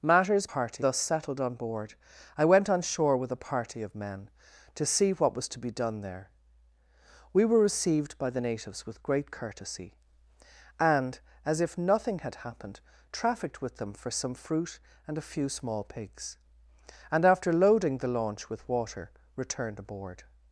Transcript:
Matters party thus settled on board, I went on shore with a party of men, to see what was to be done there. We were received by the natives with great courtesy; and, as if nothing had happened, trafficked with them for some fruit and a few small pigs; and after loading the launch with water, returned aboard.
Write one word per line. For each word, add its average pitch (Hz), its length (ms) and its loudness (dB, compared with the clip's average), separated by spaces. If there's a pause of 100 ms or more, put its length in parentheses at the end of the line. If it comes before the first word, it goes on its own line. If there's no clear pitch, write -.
Matters 185 480 4
party 127 340 -2
thus 135 200 2
settled 151 420 -2
on 127 140 -2
board, 113 400 -6 (420)
I 151 80 4
went 190 240 6
on 180 140 2
shore 147 340 2
with 127 140 -4
a - 160 -8
party 120 340 -4
of 104 140 -8
men, 101 340 -8 (460)
to 151 100 -2
see 196 280 2
what 156 200 2
was 123 160 -6
to - 100 -12
be 120 120 -6
done 110 300 -4
there. 95 300 -10 (1000)
We 190 100 6
were 226 160 6
received 165 600 2
by 131 100 -2
the 123 120 -2
natives 113 460 -4
with - 180 -12
great 143 280 0
courtesy; 95 640 -12 (800)
and, 139 440 2 (240)
as 156 160 0
if 170 180 0
nothing 196 400 2
had - 240 -10
happened, 110 380 -12 (320)
trafficked 226 480 -2
with 127 160 -6
them 101 160 -6
for - 180 -8
some 127 240 -4
fruit - 460 -4 (260)
and 151 100 -8
a 160 120 -8
few 143 200 -4
small 110 360 -6
pigs; - 520 -14 (720)
and 160 160 2
after 185 280 6
loading 180 460 4
the 127 100 -2
launch 113 400 -4
with - 180 -10
water, 113 460 -4 (240)
returned 113 420 -6
aboard. 98 460 -12 (260)